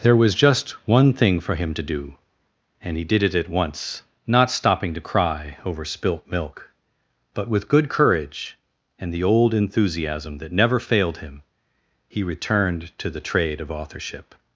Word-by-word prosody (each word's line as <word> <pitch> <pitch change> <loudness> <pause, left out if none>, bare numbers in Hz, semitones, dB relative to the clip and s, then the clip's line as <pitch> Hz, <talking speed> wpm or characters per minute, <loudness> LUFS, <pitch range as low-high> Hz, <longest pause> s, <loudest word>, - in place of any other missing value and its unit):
There 120 0 +7
was 115 -3 +5
just 140 +5 +4 0.2
one 130 +5 +6
thing 110 -9 +3
for 90 +5 -3
him 80 -2 -4
to 80 - -4
do 70 -2 -6 0.7
and 85 -2 -6
he 85 - -4
did 105 +6 +2
it 100 -2 +1
at 85 - 0
once, 85 -4 -3 0.2
not 125 +2 +5
stopping 95 -8 +1
to 85 - -7
cry 75 -7 -2
over 80 -4 -6
spilt 80 - -3
milk, - - -7 0.6
but 100 - -4
with 105 -2 -1
good 150 +4 +4
courage 85 - +1 0.4
and 90 -2 -7
the 85 +1 -4
old 115 +4 +4
enthusiasm 85 -8 -1
that 80 +2 -11
never 115 +7 +3
failed 100 -8 0
him, 70 -2 -14 0.6
he 105 - -4
returned 90 -1 -2
to - - -5
the - - -9
trade 80 -1 -1
of 75 - -9
authorship. 75 -1 -10
90 Hz, 170 wpm, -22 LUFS, 80-110 Hz, 0.7 s, There